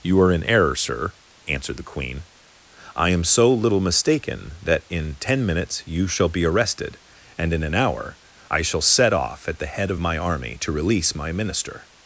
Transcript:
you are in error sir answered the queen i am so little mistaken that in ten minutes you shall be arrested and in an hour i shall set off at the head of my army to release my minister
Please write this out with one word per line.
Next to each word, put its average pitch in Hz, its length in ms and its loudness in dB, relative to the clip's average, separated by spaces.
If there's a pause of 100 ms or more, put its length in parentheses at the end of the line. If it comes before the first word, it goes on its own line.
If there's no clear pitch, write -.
you 92 180 4
are 92 120 8
in 85 140 2
error 90 300 2
sir - 380 -4 (340)
answered 65 300 -6
the - 140 -14
queen 67 340 -8 (720)
i 85 140 2
am 87 140 2
so 120 300 6
little 107 260 2
mistaken 92 840 -2
that - 280 0
in 78 300 -4
ten 131 260 -2
minutes 85 400 -2
you 85 220 0
shall 87 220 0
be 85 160 0
arrested 101 520 0 (400)
and 85 160 0
in 80 80 0
an 78 140 -2
hour 98 420 -2 (320)
i 78 120 0
shall 82 200 -2
set 117 320 4
off 71 360 -4
at 78 100 -6
the 78 80 -6
head 98 240 -4
of 87 100 -2
my 82 200 -2
army 67 420 -4
to - 100 -4
release 82 440 0
my 76 180 -6
minister - 560 -6 (160)